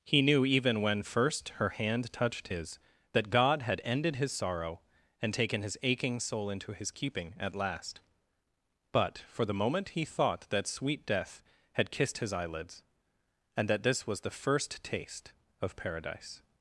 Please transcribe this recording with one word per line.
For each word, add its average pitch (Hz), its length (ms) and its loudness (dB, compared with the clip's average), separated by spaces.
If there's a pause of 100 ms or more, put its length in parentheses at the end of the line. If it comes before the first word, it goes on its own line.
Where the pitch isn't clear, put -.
He 147 180 6
knew 139 240 6
even 127 360 4
when 104 220 2
first - 460 0
her 104 200 0
hand 113 420 0
touched - 380 -2
his 85 340 -6 (340)
that 110 160 4
God 127 340 6
had 107 200 0
ended 139 340 0
his 131 140 -2
sorrow 85 500 -2 (400)
and 107 120 0
taken 110 300 0
his 104 180 -6
aching 127 380 0
soul 107 320 -4
into 98 220 -6
His 101 180 -8
keeping 95 480 -6
at 95 160 -4
last. 98 460 -6 (920)
But 104 260 2
for - 280 -2
the 104 80 -2
moment 123 360 0
he 160 160 -4
thought 120 460 0
that 101 160 0
sweet - 400 -4
death 95 340 -2 (320)
had - 160 2
kissed - 300 -2
his 101 140 -2
eyelids 82 500 -6 (720)
and 107 120 0
that 104 160 2
this 127 220 2
was 104 160 -4
the - 80 -6
first - 540 -2
taste - 500 -8 (280)
of 92 140 -4
paradise. 82 680 -8 (180)